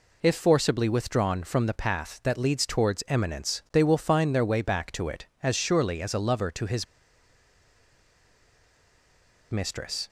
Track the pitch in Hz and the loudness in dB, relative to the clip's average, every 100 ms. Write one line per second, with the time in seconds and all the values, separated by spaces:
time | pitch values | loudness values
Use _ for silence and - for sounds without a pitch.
0 | _ _ 165 - 175 151 - 117 113 117 | _ _ 0 2 4 4 4 0 0 0
1 | - 127 98 92 87 131 113 - 117 90 | 0 0 0 -2 -2 0 0 0 -2 -2
2 | 76 - 131 127 131 139 - - 110 98 | -6 -6 -4 0 0 0 -2 2 0 0
3 | - 131 92 - - - _ 156 156 160 | -2 0 0 -4 -6 -8 _ 2 4 4
4 | - 156 156 131 110 110 110 92 - - | 4 2 2 2 2 0 0 -2 -4 -6
5 | 82 - - _ 135 - - 175 107 82 | -4 -6 -14 _ -2 -2 2 2 2 -2
6 | 98 104 107 123 92 - 104 123 - _ | -4 -2 0 0 -2 -4 -4 -4 -6 _
7 | _ _ _ _ _ _ _ _ _ _ | _ _ _ _ _ _ _ _ _ _
8 | _ _ _ _ _ _ _ _ _ _ | _ _ _ _ _ _ _ _ _ _
9 | _ _ _ _ _ 107 90 - 87 - | _ _ _ _ _ -4 -4 -8 -8 -8
10 | - | -8